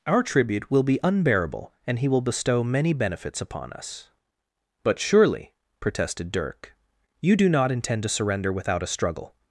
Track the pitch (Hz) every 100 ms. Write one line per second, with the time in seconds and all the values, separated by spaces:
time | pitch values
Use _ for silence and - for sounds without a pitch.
0 | - 214 240 135 120 104 - 135 135 135
1 | 175 196 156 101 82 - - _ - 123
2 | 139 131 127 - - 120 120 131 165 147
3 | 104 85 - - 95 - 64 - - -
4 | - _ _ _ _ _ _ _ 110 101
5 | - 208 185 90 - _ _ _ 107 -
6 | 85 - 87 95 69 - - _ _ _
7 | _ _ 160 208 190 156 131 123 - 113
8 | 104 - 104 98 95 95 - 90 85 -
9 | 92 78 - _ _